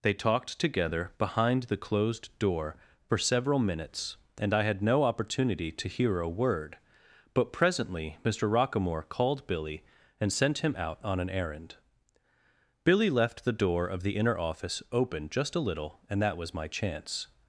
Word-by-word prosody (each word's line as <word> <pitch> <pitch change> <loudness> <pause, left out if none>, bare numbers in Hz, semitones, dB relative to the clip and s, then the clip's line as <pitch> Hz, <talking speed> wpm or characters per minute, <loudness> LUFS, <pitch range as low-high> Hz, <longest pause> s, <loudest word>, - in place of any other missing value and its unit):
They 105 - +5
talked 115 +4 +1
together 90 - 0
behind 115 +5 +2
the 105 -4 -1
closed 110 +3 -2
door 85 -8 -1 0.3
for - - +2
several 135 +3 +3
minutes 85 -9 -2 0.3
and 105 0 +2
I 105 - +5
had 105 -2 0
no 130 +7 +5
opportunity 115 - 0
to 80 - -5
hear 105 -5 +1
a 85 - -2
word, 85 -5 -1 0.6
but - - +2
presently 90 - +1
Mister 110 -1 +1
Rockamore 95 -9 +1
called 135 +3 0
Billy 75 0 -4 0.3
and 105 -2 +1
sent 140 +5 +3
him 155 -3 +1
out 80 -1 -4
on 95 -3 -1
an 90 - -2
errand. 85 -4 -5 1.1
Billy 195 +5 +7
left 115 -2 +1
the 125 - +2
door 90 -5 +1
of 95 -2 -5
the 100 +1 -1
inner 115 +2 +3
office 80 -2 -3
open 120 -11 0
just 135 - -1
a 170 -4 0
little 75 0 -5
and 100 0 0
that 105 -4 +1
was 85 0 -7
my 80 0 -5
chance. 80 - -4
105 Hz, 170 wpm, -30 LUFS, 85-125 Hz, 1.1 s, Billy